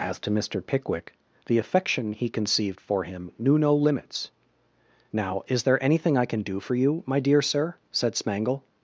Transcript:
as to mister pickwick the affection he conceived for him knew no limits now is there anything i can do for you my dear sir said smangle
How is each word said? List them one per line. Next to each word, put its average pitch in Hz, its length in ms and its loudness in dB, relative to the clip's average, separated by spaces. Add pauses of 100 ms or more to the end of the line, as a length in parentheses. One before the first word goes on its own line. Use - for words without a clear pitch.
as 92 200 -6
to 107 100 -2
mister 104 300 -2
pickwick 98 520 -4 (320)
the 113 140 2
affection 117 540 0
he 120 140 -2
conceived 104 540 -2
for 98 220 0
him 87 340 -8
knew 139 220 4
no 147 160 4
limits - 560 -2 (800)
now 98 380 -2
is 127 140 0
there 131 200 2
anything 151 340 2
i 123 80 2
can 113 160 -4
do 98 200 -4
for - 120 -4
you 139 320 0
my 135 140 0
dear 139 220 4
sir 151 340 -2 (160)
said - 240 -2
smangle 113 480 -2 (200)